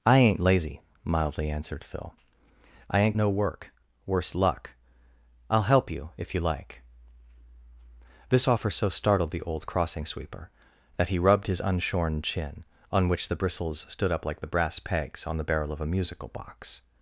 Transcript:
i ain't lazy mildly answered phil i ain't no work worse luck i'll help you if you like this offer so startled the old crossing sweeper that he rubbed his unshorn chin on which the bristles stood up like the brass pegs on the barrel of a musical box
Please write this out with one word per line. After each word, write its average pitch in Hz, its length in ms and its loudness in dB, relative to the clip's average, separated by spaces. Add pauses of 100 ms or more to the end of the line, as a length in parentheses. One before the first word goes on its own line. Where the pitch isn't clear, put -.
i 127 120 8
ain't 117 220 6
lazy 87 420 2 (220)
mildly 78 480 0
answered 76 320 -6
phil - 320 -12 (760)
i 98 100 2
ain't 110 160 2
no 107 120 2
work 98 440 -2 (320)
worse 95 280 0
luck - 420 0 (760)
i'll 110 180 2
help 127 240 4
you 76 240 -8
if - 180 -8
you 92 60 0
like 80 420 -4 (1500)
this 131 180 4
offer 117 220 2
so - 180 0
startled 92 440 2
the 82 100 -4
old 80 240 -6
crossing 82 400 -2
sweeper - 460 -10 (440)
that 85 140 0
he 92 100 0
rubbed 98 280 4
his 95 120 0
unshorn 90 640 0
chin 76 420 -6 (300)
on 92 160 4
which 87 180 0
the - 80 -2
bristles 85 540 -2
stood 92 220 -2
up 82 140 -4
like 78 140 -4
the - 80 -8
brass 82 320 -2
pegs - 480 -4
on 80 80 -4
the 78 140 -4
barrel 76 240 0
of 73 80 -6
a 76 60 -4
musical 87 420 -2
box - 540 -10 (180)